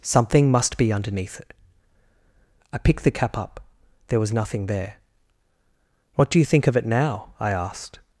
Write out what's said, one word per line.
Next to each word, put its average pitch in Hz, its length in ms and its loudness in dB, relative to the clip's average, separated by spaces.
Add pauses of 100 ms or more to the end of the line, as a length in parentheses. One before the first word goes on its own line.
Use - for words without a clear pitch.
'Something 135 500 2
must 123 260 0
be 113 140 2
underneath 98 480 -6
it.' - 140 -20 (1200)
I - 40 -8
picked - 260 2
the 135 80 4
cap - 260 -4
up, - 260 -10 (460)
there 117 100 0
was 107 140 -2
nothing 107 320 -4
there. 98 320 -6 (1200)
'What 143 140 2
do - 80 2
you 160 80 4
think 147 220 2
of 127 80 2
it 117 100 2
now?' 120 440 -2 (100)
I 107 120 -2
asked. - 500 -8 (180)